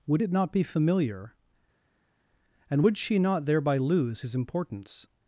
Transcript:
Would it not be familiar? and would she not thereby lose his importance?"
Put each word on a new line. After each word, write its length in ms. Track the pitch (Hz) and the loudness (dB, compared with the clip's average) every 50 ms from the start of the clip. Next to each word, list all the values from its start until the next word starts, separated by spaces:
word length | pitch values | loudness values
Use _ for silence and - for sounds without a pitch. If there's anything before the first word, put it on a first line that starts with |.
| _ | _
Would 160 | - 147 156 | 0 0 0
it 100 | 226 190 | 0 0
not 200 | 180 190 190 - | 0 0 0 0
be 120 | - 196 175 | 0 -2 -2
familiar? 680 | - - 160 151 160 180 190 156 113 101 92 98 113 _ _ _ _ _ _ _ _ _ _ _ _ _ _ _ _ _ _ _ _ _ _ _ _ _ _ _ _ | 0 0 2 2 4 4 2 0 -2 -4 -8 -12 -16 _ _ _ _ _ _ _ _ _ _ _ _ _ _ _ _ _ _ _ _ _ _ _ _ _ _ _ _
and 160 | 147 143 156 | 0 4 4
would 140 | 220 214 | 4 4
she 200 | - - - 220 | 2 -2 0 2
not 280 | 196 180 190 190 165 143 | 2 4 2 0 0 0
thereby 320 | 143 151 156 143 147 139 | 0 0 2 2 0 0
lose 440 | 135 131 143 180 180 131 120 113 - | 0 0 2 2 0 0 -2 -4 -8
his 140 | - 120 117 | -8 -6 -4
importance?" 720 | 127 123 - - 175 175 _ - 98 98 - - - - _ _ _ _ | -4 -4 -2 -4 -6 -6 _ -8 -12 -12 -14 -16 -16 -18 _ _ _ _